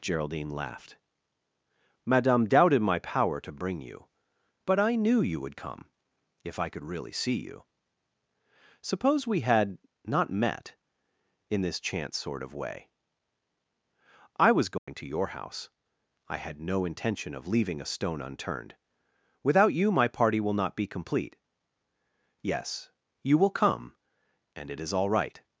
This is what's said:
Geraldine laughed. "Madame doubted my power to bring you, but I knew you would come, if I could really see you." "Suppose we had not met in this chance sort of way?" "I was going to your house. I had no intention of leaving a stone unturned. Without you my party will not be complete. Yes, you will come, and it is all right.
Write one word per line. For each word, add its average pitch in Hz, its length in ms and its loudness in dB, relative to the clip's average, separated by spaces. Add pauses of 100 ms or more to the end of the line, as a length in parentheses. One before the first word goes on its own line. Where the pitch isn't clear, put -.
Geraldine 76 480 -2
laughed. 71 480 -8 (1080)
"Madame 123 400 6
doubted 135 360 6
my 92 180 2
power 92 400 0
to - 120 -10
bring 87 300 -6
you, 53 260 -14 (580)
but 190 140 4
I 226 160 2
knew 226 260 4
you 85 180 0
would 69 160 -8
come, - 340 -12 (540)
if 85 140 -8
I 85 120 -2
could 78 140 -10
really 76 280 -8
see 113 340 -4
you." - 200 -14 (1160)
"Suppose 269 460 0
we 202 140 2
had 110 360 4 (280)
not 147 260 0
met 104 420 -2 (760)
in 101 120 0
this 87 180 -2
chance - 380 -6
sort 69 240 -6
of 67 140 -12
way?" 57 340 -10 (1500)
"I 185 140 6
was 160 180 4
going - 260 -8
to 73 120 -12
your 82 200 -2
house. - 420 -10 (580)
I 80 100 -6
had 76 220 -10
no 92 260 0
intention 87 500 -4
of 65 120 -10
leaving 92 320 0
a 67 60 -8
stone 82 360 -4
unturned. 67 540 -8 (680)
Without 180 300 6
you 190 180 2
my 131 160 4
party 110 320 2
will 104 140 0
not 98 220 0
be 104 120 -2
complete. - 480 -4 (1040)
Yes, - 480 -4 (320)
you 139 160 4
will 190 140 4
come, 147 440 0 (600)
and 73 160 -10
it 71 80 -6
is 80 140 -6
all 98 160 2
right. 101 320 0 (200)